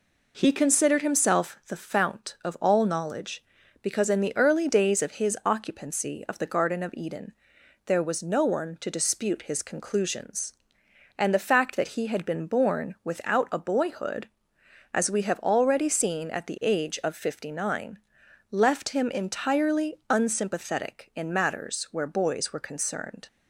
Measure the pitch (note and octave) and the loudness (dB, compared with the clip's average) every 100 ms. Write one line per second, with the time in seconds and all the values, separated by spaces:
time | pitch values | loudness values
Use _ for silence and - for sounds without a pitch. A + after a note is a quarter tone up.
0 | _ _ _ - C#4 C#4 D4 C#4 D4 D4 | _ _ _ 2 4 6 4 6 4 4
1 | D4 C#4+ A3 F3+ F3 - - G#3 - G3+ | 2 2 4 4 2 -10 -12 -12 -2 0
2 | F3 - - - F3+ - F#3 G#3 G#3+ E3 | 0 -2 -16 -8 -8 0 4 4 4 0
3 | D#3+ C#3 - - _ _ _ _ G3+ - | -4 -8 -8 -12 _ _ _ _ -4 0
4 | G#3 G3 G3 - C#4 D#4 D#4+ G#3+ G3 G3 | 2 4 2 4 4 4 4 4 4 2
5 | D3 - G#3+ G#3 - A3 G#3+ - C#3+ - | -2 -2 -2 0 0 -2 -4 -10 -8 -6
6 | - D3+ - - D#3+ F3 E3 F3 F3+ - | -6 -8 -10 -6 -2 0 0 -2 -6 -8
7 | D#3+ - - _ _ _ - _ - F#3 | -8 -8 -14 _ _ _ -20 _ 0 2
8 | D#3+ D#3+ E3 A3+ D4+ E3+ D#3+ E3 F#3+ E3 | 2 -4 0 2 2 0 -4 -6 -6 -2
9 | - - A3 F3 - D3 - D#3+ - G3+ | 0 0 0 -2 -2 -6 -6 -12 -2 0
10 | F#3 - - - - _ _ _ _ _ | 0 -4 -8 -8 -8 _ _ _ _ _
11 | - - G3+ F#3+ - B3+ B3+ - - - | -20 -2 2 2 4 4 4 0 -2 -2
12 | A3+ G#3+ E3+ E3 D#3+ A#3 B3 E3 D#3+ - | -2 -2 -2 -4 0 2 2 2 -4 -8
13 | E3 E3+ - A3+ - D#3+ E3+ G#3 E4 - | -6 -6 0 0 0 -4 0 0 0 -2
14 | - - - _ _ _ _ - _ - | -6 -6 -10 _ _ _ _ -20 _ -2
15 | F3+ G#3 G3+ - - A3 B3+ C#4 D4+ - | 0 0 0 -2 2 4 4 2 0 0
16 | G3+ D#3+ D#3+ E3 E3+ - - F#3+ D#3 - | 0 -2 -4 -6 -6 -2 0 0 0 -4
17 | D#3+ - D#3+ - D3+ D#3 G3+ E2+ - - | -4 -2 -6 -6 -10 -4 -4 -4 -6 -16
18 | _ _ - - _ G3 A3+ C#4+ - C#4 | _ _ -20 -20 _ 2 2 2 -2 -2
19 | B3+ - F#3+ - C4+ C#4+ D4+ D#4 D#4 - | 0 -2 -4 -4 0 2 2 2 -2 -6
20 | _ G#3+ A3+ - G3 - - D#3 - - | _ 2 2 0 -2 -4 -4 -4 -4 -12
21 | - - E3 F3+ E3+ - - - - E3 | -14 -8 -2 0 0 -2 -8 -8 -6 -4
22 | D3 G3 F3 C3+ - - - D3+ - - | -2 0 0 0 -6 -8 -10 -6 -6 -6
23 | - - - _ | -10 -14 -20 _